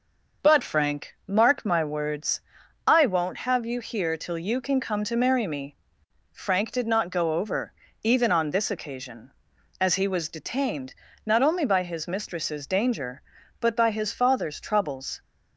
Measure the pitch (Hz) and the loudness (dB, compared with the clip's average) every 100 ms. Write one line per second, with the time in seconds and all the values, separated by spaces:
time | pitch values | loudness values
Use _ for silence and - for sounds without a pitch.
0 | _ _ _ _ 294 302 - 156 147 147 | _ _ _ _ 6 6 4 0 0 -2
1 | - _ - 202 233 285 202 170 151 151 | -10 _ -2 4 4 2 0 0 0 -2
2 | 151 151 - - _ - - _ - 320 | -2 -4 -4 -6 _ -20 -20 _ 4 4
3 | 254 180 175 - 254 254 233 247 - 226 | 4 2 -2 -4 0 0 0 -6 -4 -2
4 | 165 160 - 170 175 254 254 269 - 208 | -2 -2 -4 -4 -2 -2 0 -2 0 -2
5 | 208 233 254 262 196 143 139 _ _ _ | 0 2 2 2 0 -4 -8 _ _ _
6 | _ _ _ - - 185 220 254 226 226 | _ _ _ -10 0 0 0 -2 2 0
7 | 180 180 170 160 214 151 113 _ _ _ | 2 0 2 0 -2 -4 -4 _ _ _
8 | 220 247 233 170 156 180 - 196 151 131 | 0 2 4 2 2 0 -2 -6 -6 -10
9 | 127 117 127 _ _ _ _ _ 190 185 | -10 -14 -16 _ _ _ _ _ 0 0
10 | 196 185 160 160 - 262 269 151 131 - | 0 0 -4 -10 -6 -2 -2 -2 -8 -14
11 | - - - 220 277 359 262 185 175 170 | -20 -12 0 4 4 2 2 0 0 -6
12 | 175 190 - 170 - 151 135 190 254 190 | -4 -6 -4 -6 -6 -8 -2 0 0 -2
13 | 127 131 _ - - _ 233 226 226 214 | -6 -8 _ -20 -20 _ 0 2 0 0
14 | 214 - 247 262 165 - - 214 165 135 | -4 0 2 2 -2 -8 0 0 0 -6
15 | 135 - _ _ _ | -10 -12 _ _ _